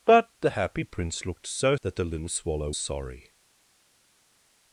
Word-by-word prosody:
But 230 0 +9
the - - +4
Happy 160 - -1
Prince 85 - -5
looked 90 -3 -7
so 135 +1 +3
that 95 -1 -4
the 95 - -1
little 85 0 -6
Swallow 75 -2 -2
sorry. 65 -3 -5
85 Hz, 140 wpm, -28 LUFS, -, -, But